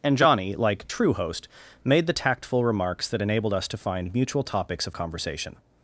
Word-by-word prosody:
And 140 -1 +4
Johnny, 100 -4 +5
like 105 -4 0
true - - +2
host, - - -5 0.4
made 150 +7 +5
the 175 - +1
tactful 125 -4 0
remarks 90 -6 0
that 115 -2 -2
enabled 105 +1 0
us 95 -1 -1
to 110 - -6
find 90 -3 -5
mutual 130 +2 0
topics 125 - -3
of - - -10
conversation. 85 -1 -6
110 Hz, 185 wpm, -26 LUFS, 95-125 Hz, 0.4 s, Johnny